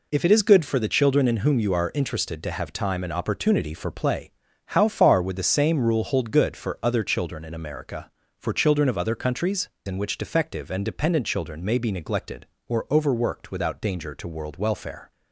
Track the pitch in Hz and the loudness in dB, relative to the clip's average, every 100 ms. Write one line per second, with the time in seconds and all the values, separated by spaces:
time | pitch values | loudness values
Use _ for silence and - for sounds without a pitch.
0 | _ 143 170 220 208 190 147 131 107 - | _ 0 4 4 8 6 6 0 0 2
1 | 143 135 127 113 135 135 104 87 87 147 | 4 4 4 2 2 2 2 2 0 -2
2 | 139 98 - 78 92 85 85 - 101 90 | -2 -4 -4 -6 -6 -4 -6 -4 -2 -2
3 | 90 82 98 101 214 180 76 80 87 - | -2 -2 -2 0 2 2 0 -4 -6 -2
4 | 143 87 - _ _ _ _ 170 214 - | -2 -2 -6 _ _ _ _ 2 2 6
5 | 175 101 90 92 90 - 151 160 113 113 | 6 6 2 -2 0 2 2 2 2 2
6 | 104 131 117 147 95 - 95 - 120 117 | 2 -2 2 2 2 -2 -6 -2 0 0
7 | 101 - 85 82 80 82 78 65 - 82 | -2 -2 -4 -6 -8 -8 -8 -10 -10 -12
8 | - _ _ _ - 104 151 147 143 92 | -12 _ _ _ -4 0 2 2 2 0
9 | 90 113 127 123 180 202 - _ - 95 | -2 -2 -2 -2 -2 -4 -8 _ -8 -4
10 | 101 - 104 165 - 80 71 92 101 - | -4 -4 -2 -2 -2 -8 -6 -4 -4 -2
11 | 147 165 107 98 80 78 92 120 113 95 | -2 -2 -2 -4 -6 -6 -2 -2 -2 -4
12 | 80 101 - 62 - _ _ 117 - 151 | -4 -6 -4 -14 -14 _ _ -4 0 0
13 | 147 117 113 80 - 90 85 78 107 90 | 2 0 -2 -4 -8 -4 -2 -2 -4 -4
14 | 78 73 90 80 78 76 107 104 78 71 | -6 -8 -8 -6 -8 -4 -2 -2 -6 -12
15 | - _ _ | -18 _ _